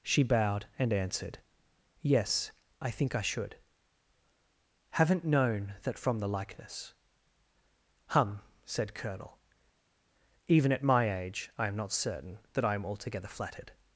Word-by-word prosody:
She 145 - +5
bowed 105 -5 +2
and 125 -3 +1
answered: 95 -2 -2 0.6
"Yes, - - +3 0.3
I 130 - -2
think 130 +2 -1
I 120 - +1
should 95 - -3 1.3
haven't 170 +2 +4
known 120 -10 +2
that - - -3
from 125 -4 0
the 100 - -2
likeness." 100 -1 -7 1.1
"Hum!" 100 0 +3 0.2
said - - -3
Colonel. - - -9 1.1
"Even 155 -5 +7
at 130 +1 0
my 120 -7 +5
age 90 +1 -6
I 115 - +2
am 100 0 -4
not 110 -2 -5
certain 95 +3 -2 0.2
that - - +1
I 105 - +3
am 100 - -4
altogether 100 0 -7
flattered. - - -9
110 Hz, 135 wpm, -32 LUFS, 100-130 Hz, 1.3 s, Even